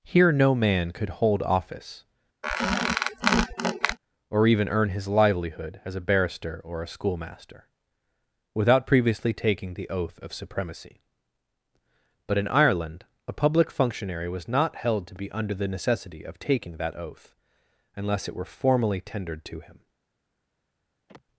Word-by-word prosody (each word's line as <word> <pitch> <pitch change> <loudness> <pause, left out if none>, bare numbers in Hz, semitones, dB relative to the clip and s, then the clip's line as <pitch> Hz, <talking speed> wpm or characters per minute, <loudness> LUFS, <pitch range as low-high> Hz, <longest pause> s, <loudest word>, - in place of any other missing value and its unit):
Here 180 -1 +6
no 135 -2 +5
man 95 -7 +2
could 105 +3 -5
hold 105 -1 +2
office, 95 -1 -3 2.2
or 110 +1 +4
even 105 -3 +4
earn 110 0 +2
his 100 +1 -6
livelihood 100 -6 +1
as 95 +1 -8
a 95 - -5
barrister 90 -3 0
or 85 0 -7
a - - -9
schoolmaster, 85 -5 -7 0.9
without 125 +5 +5
previously 115 -3 +3
taking 100 -4 -1
the - - -9
oath 90 -3 -5
of - - -13
supremacy, - - -8 1.3
but 100 - 0
in 100 0 +1
Ireland 90 - +3 0.2
a - - -6
public 155 +3 +3
functionary 95 - -2
was 90 0 -7
not 140 +7 +1
held 110 -6 -1
to - - -16
be 100 +1 -9
under 105 -1 -3
the 100 +1 -3
necessity 95 -4 -3
of - - -13
taking 120 - -2
that 80 0 -4
oath - - -12 0.6
unless 100 0 -3
it - - -10
were 90 - -6
formally 115 -6 +1
tendered 85 -6 -8
to - - -10
him. - - -22
100 Hz, 135 wpm, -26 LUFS, 90-115 Hz, 2.2 s, Here